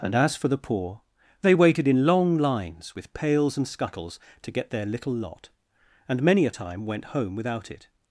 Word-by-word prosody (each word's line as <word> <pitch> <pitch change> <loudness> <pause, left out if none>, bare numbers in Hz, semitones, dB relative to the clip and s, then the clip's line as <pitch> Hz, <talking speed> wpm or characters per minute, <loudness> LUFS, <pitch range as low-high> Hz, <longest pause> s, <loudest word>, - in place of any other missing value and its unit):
And - - -3
as 150 +5 +4
for 150 - -1
the 140 -1 0
poor, 100 -6 -6 0.4
they 190 -2 +7
waited 165 -4 +5
in 130 0 +4
long 175 0 +4
lines, 100 - -3
with - - -14
pails 150 -2 0
and 135 -2 -1
scuttles, 85 +1 -8 0.2
to - - -10
get - - -5
their 105 - -4
little 120 +5 -5
lot, 115 -2 -8 0.6
and 130 +1 -2
many 180 +3 +5
a - - -3
time 90 +5 -10
went 105 -1 -8
home 115 -10 -3
without 115 0 -6
it. - - -17
130 Hz, 200 wpm, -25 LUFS, 110-155 Hz, 0.6 s, they